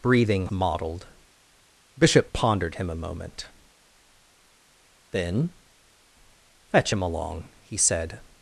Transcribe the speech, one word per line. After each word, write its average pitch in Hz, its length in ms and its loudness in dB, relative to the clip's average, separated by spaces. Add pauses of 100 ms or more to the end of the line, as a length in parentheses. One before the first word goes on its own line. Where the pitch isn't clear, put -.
Breathing 107 480 4
mottled, 87 560 -4 (880)
Bishop - 380 4
pondered 98 420 0
him 90 140 -4
a 82 60 -6
moment. 85 540 -10 (1600)
Then: 101 400 -2 (1200)
"Fetch - 200 2
him 98 120 0
along," 80 480 -6 (120)
he - 140 -12
said. 82 460 -2 (200)